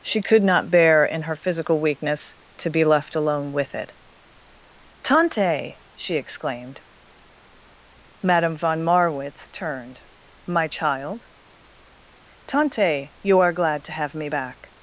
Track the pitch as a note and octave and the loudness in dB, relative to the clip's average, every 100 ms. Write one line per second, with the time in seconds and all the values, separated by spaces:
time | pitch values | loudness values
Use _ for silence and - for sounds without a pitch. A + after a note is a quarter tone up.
0 | - A3 - A3 G3 F3 B2 F3 E3 D#3 | -2 -4 4 4 6 2 4 4 6 6
1 | D3 D#3+ D#3 D#3 F#3 E3 D#3+ D#3 D3+ C#3+ | 2 -2 -6 -6 -4 -4 0 0 0 -2
2 | D3+ D3+ - - - - E3 D#3+ D#3 D3+ | -4 -2 -2 -4 -20 -6 -2 2 4 2
3 | - D#3+ D3+ D3 C#3+ C#3+ C#3 A2+ - - | 0 -2 0 -2 -2 -4 -4 -8 -12 -16
4 | - _ _ - - - _ - - _ | -20 _ _ -20 -20 -20 _ -20 -20 _
5 | - D4 E4 A3+ F#3 D3 C3+ - - - | 2 2 4 2 0 0 -6 -16 -20 -12
6 | - D#3 - - D3+ A#2+ B2 C#3 - - | -4 -4 -4 -6 -6 -8 -12 -18 -20 -20
7 | - - - - - - - - _ - | -20 -20 -20 -20 -20 -20 -20 -20 _ -20
8 | - _ F#3 E3+ E3 D#3 E3 D#3+ E3 F3+ | -20 _ 2 2 2 0 -2 0 2 2
9 | E3+ C#3+ C#3+ - - - E3+ C3+ B2 B2+ | 2 -2 -8 -12 -16 -10 -8 -8 -12 -18
10 | - - - - - E3+ D#3+ - D#3 C3+ | -20 -20 -20 -16 -4 -2 -2 -2 -2 -2
11 | C#3+ A3+ - _ - - - - - - | -6 -10 -14 _ -20 -20 -20 -20 -20 -20
12 | - - - - - C#4 D4+ A#3+ F#3 C#3+ | -20 -20 -20 -16 -4 0 0 2 0 0
13 | C#3 - G3 F#3+ F3 E3+ E3 D3+ - D#3+ | -6 -6 4 4 4 2 0 -2 -6 -6
14 | D3 D#3 D3 C#3+ B2+ - - _ | -6 -6 -6 -6 -6 -12 -20 _